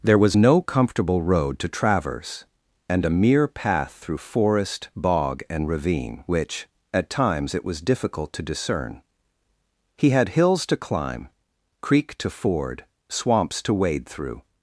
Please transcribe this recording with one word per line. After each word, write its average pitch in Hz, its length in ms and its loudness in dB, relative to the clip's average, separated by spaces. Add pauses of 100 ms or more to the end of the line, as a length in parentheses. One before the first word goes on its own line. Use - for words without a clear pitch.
There 107 140 6
was 101 180 6
no 120 280 6
comfortable 95 600 0
road 80 360 0
to - 80 -6
traverse, 85 760 -4 (440)
and 90 160 0
a 80 60 0
mere 127 380 4
path 80 440 -2
through - 260 -8
forest, 104 760 0
bog, 76 560 -2
and 78 160 -2
ravine, 71 600 -2
which, - 420 -4 (240)
at 92 160 -2
times, 82 440 -2
it - 120 -4
was 80 160 -6
difficult 80 540 -2
to - 80 -8
discern. 78 600 -6 (960)
He 147 140 4
had 127 180 4
hills 175 380 2
to 160 100 0
climb, 67 520 -6 (520)
creek - 380 0
to 95 120 -4
ford, 69 540 -4 (240)
swamps - 540 0
to 107 120 0
wade 82 320 -2
through. 64 360 -10 (200)